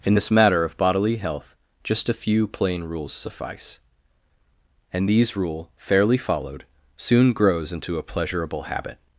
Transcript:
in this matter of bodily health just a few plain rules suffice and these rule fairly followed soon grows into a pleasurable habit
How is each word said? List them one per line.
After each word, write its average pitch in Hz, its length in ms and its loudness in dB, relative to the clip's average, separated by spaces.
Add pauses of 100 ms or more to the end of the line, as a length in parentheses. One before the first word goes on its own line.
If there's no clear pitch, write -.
in 101 120 2
this 104 200 2
matter 104 340 6
of 82 120 -6
bodily 95 400 0
health 82 400 -8 (260)
just - 260 -2
a 117 60 0
few 107 340 0
plain 90 340 -4
rules 82 320 -8
suffice - 640 -10 (1120)
and 95 160 0
these 110 300 2
rule 80 400 -4
fairly 104 400 2
followed 69 480 -4 (320)
soon 123 360 4
grows 87 380 2
into 85 280 -6
a 76 40 -8
pleasurable 82 600 -4
habit - 340 -8 (220)